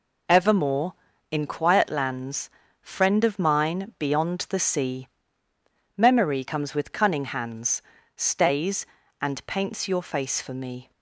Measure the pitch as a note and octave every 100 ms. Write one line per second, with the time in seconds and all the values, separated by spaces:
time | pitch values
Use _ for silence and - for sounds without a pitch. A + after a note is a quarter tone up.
0 | _ _ - F3+ F#3 G#3 C#3+ C#3 F3 -
1 | _ _ _ D3+ D3 - E3 F#3+ - D3
2 | C3+ B2+ B2+ C#3 - _ _ _ - -
3 | F#3+ G#3 A3+ G3 D#3+ D3 D#3 F3+ G3 _
4 | C#3+ D3 E3 F3 - F#3 - D3+ C3 B2+
5 | C3+ _ _ _ _ _ _ _ _ -
6 | A#3 B3 E3+ C3+ C3+ D3+ C#3+ D3 - -
7 | G#3+ D3+ C3+ C3+ A#2 A2+ A#2+ - _ _
8 | _ - - - E3+ C#3+ F3 G3 - _
9 | _ _ C#3+ C3+ - G3 G3 - - F#3
10 | F3 D3 C3 - - C3 C3 B2 - _